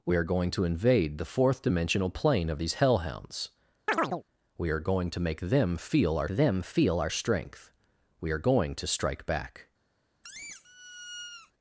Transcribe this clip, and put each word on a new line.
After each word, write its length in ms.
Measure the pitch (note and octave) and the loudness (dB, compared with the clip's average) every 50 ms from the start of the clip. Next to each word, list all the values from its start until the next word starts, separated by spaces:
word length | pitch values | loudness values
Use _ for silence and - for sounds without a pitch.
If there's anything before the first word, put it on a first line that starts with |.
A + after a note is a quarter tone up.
| _ | _
We 140 | F2 F2+ | 2 2
are 60 | E2+ E2+ | 2 2
going 260 | E2 F2+ F#2 F2+ F2+ | 2 2 2 2 0
to 120 | - - F#2 | 0 0 0
invade 560 | E2+ E2+ D#2+ G#2 B2 C3 A2+ E2 D2+ D2+ D2 | 0 0 2 4 4 4 4 4 0 -2 -6
the 100 | D#2+ - | -8 -4
fourth 320 | - - B2+ C3 C3 - | 0 2 2 2 2 0
dimensional 480 | - B2+ F#2 E2+ E2+ E2 - G2+ F#2 F2+ | -2 -2 0 0 0 0 0 0 0 0
plane 400 | - - - D3+ C3+ G2 E2 D#2+ | -2 0 2 2 2 2 2 0
of 100 | D#2+ | -2
these 180 | C#2+ E2 E2+ - | -2 -2 -4 0
hellhounds. 760 | - C#3 C3 A#2+ G2 E2+ D#2+ A#1 G1+ - - - - - - _ _ _ _ _ _ _ - - - - - F#3+ D3+ - _ _ _ _ _ _ | 2 4 4 4 2 2 -4 -8 -8 -14 -12 -12 -12 -12 -12 _ _ _ _ _ _ _ -2 0 0 0 0 -2 -6 -8 _ _ _ _ _ _
We 120 | - F2+ D#2 | -4 -2 0
are 100 | D2+ D#2+ | 0 0
going 300 | D#2+ F#2 F#2+ F#2 F2+ F2 | 0 0 0 2 0 0
to 100 | - F2 | -2 -2
make 220 | F2 E2 D#2+ - | -2 -2 -2 -4
them 340 | F2+ F2+ A#2 C#3+ B2 F2+ F2 | -2 2 2 2 4 2 0
feel 420 | D#2+ - - - D#3 G#2 D#2+ D#2 | -4 -4 0 2 2 4 4 2
our 120 | D#2+ C#2+ - | 0 0 -2
them 320 | F#2 A2 D3+ C#3 F#2+ F#2 | 0 2 2 2 2 0
feel 400 | E2+ - - E3+ D3+ F#2+ E2 F2 | -2 -2 0 2 2 4 2 2
our 120 | D#2 D#2 | 0 -2
strength. 600 | - - - - A2 E2 - - - - - - _ _ _ _ _ _ _ _ _ _ | -4 -4 0 0 0 0 -2 -6 -16 -20 -20 -20 _ _ _ _ _ _ _ _ _ _
We 100 | F2 D#2+ | -4 -2
are 80 | D#2 D#2+ | -2 0
going 360 | D#2+ B2+ C3+ B2 E2+ C#2+ C#2 | 2 2 2 2 2 0 -4
to 100 | - - | -6 -4
strike 400 | - - - - D2 C#2 - - | -4 -4 -2 -2 -2 -4 -4 -4
back." 420 | - D#2+ D2 - - _ - - _ _ _ _ _ _ _ _ _ _ _ _ C6+ C6+ C6+ C6+ C6+ C6+ - - C6+ C6+ C6+ C6+ C6+ C6+ C6+ C6+ C6+ C6+ C6+ C6+ C6+ C6+ C6+ C6+ _ _ _ | -2 -2 -2 -4 -8 _ -20 -20 _ _ _ _ _ _ _ _ _ _ _ _ -20 -18 -16 -16 -16 -18 -18 -20 -20 -20 -20 -20 -20 -18 -18 -16 -14 -14 -14 -14 -14 -16 -18 -20 _ _ _